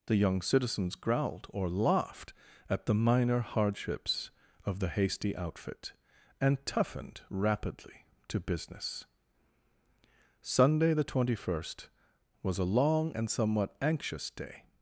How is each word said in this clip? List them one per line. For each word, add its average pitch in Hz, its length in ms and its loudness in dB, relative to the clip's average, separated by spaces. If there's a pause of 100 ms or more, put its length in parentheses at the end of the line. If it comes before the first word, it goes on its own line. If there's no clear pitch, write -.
The 113 80 4
young 95 260 4
citizens 113 540 0
growled 113 560 -4
or 95 180 -2
laughed 120 640 0 (360)
at - 160 -2
the 110 100 4
minor 120 460 4
hardships - 880 -2 (340)
of 95 140 -2
the 92 100 0
hasty 98 460 0
outfit, - 580 -8 (460)
and 139 260 2
toughened - 640 -4
rapidly - 760 -2 (240)
to 107 100 -2
business. - 680 -6 (1400)
Sunday, 156 520 4
the 151 100 2
Twenty 123 420 0
first, - 420 -4 (520)
was 92 160 0
a 92 60 2
long 151 520 2
and 113 140 -2
somewhat 107 520 0
anxious 147 480 -4
day. - 360 -12 (160)